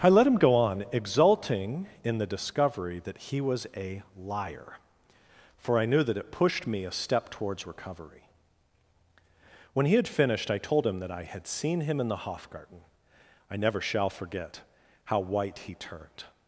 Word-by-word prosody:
I 180 - +10
let 215 +6 +10
him 265 -4 +6
go 125 - +7
on, 105 -4 +2
exulting 130 - +3 0.2
in 115 -1 -1
the 105 - -1
discovery 95 -3 -1
that 95 +3 -10
he 140 -1 -5
was 130 -3 -2
a 95 0 -8 0.2
liar, 100 +1 -8 0.8
for 120 - +1
I 110 - +3
knew 145 +6 +4
that 115 - -1
it 100 - -8
pushed 180 -1 +1
me 105 -5 -3
a 90 - -8
step - - -1
towards 100 -4 -6
recovery. - - -15 1.4
When 135 +1 +3
he 195 - +6
had 240 - +4
finished 125 -9 +1
I 105 - +1
told 150 +7 +1
him 95 -4 -2
that 90 0 -8
I 90 0 -8
had 80 - -13
seen 165 +3 -1
him 155 -1 -2
in 125 - 0
the 105 -5 -4
Hofgarten. 85 -1 -12 0.7
I 100 - -6
never 105 -1 0
shall 100 -3 0
forget 95 - -10 0.4
how 105 - 0
white 100 0 -3
he - - -13
turned. - - -14
110 Hz, 175 wpm, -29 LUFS, 95-145 Hz, 1.4 s, I